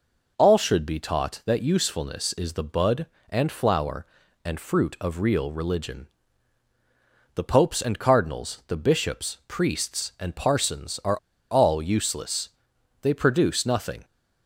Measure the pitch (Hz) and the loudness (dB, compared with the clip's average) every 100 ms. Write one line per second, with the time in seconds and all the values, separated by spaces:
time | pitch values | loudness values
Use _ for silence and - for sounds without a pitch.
0 | _ _ _ - 180 214 - 92 76 80 | _ _ _ 4 6 6 4 0 0 -6
1 | - 76 67 - - 117 127 185 - - | -2 -2 -2 -6 -2 0 2 0 0 -4
2 | 69 - - - 85 82 76 85 92 127 | -8 -6 -8 -4 -6 -6 -4 0 2 0
3 | 165 _ _ 113 156 - 117 87 73 65 | -6 _ _ -2 -2 0 0 2 -2 -8
4 | - _ _ _ 87 80 - 180 87 - | -14 _ _ _ -8 -8 -2 0 0 -2
5 | 87 82 110 92 69 78 82 90 - 67 | -6 -2 0 0 -2 -4 -2 -2 -4 -12
6 | 73 _ _ _ _ _ _ _ _ _ | -16 _ _ _ _ _ _ _ _ _
7 | _ _ _ - 87 127 165 - - 104 | _ _ _ -8 2 4 4 0 -4 -2
8 | 127 127 80 62 62 - _ 82 87 156 | 4 4 4 -8 -8 -12 _ -2 2 2
9 | - 67 - - _ - 175 82 - - | 0 -6 -10 -12 _ -2 -2 -2 -6 -6
10 | - _ 90 - 127 139 - 71 71 - | -8 _ -10 -2 0 0 -2 -6 -10 -6
11 | 98 101 _ _ _ 131 98 78 80 104 | -4 -4 _ _ _ 4 4 4 0 0
12 | - 73 - - - _ _ _ _ _ | 0 -6 -6 -8 -8 _ _ _ _ _
13 | 135 147 139 127 127 - 123 120 - 60 | -2 2 2 4 2 0 0 -2 -2 -12
14 | - _ _ _ | -16 _ _ _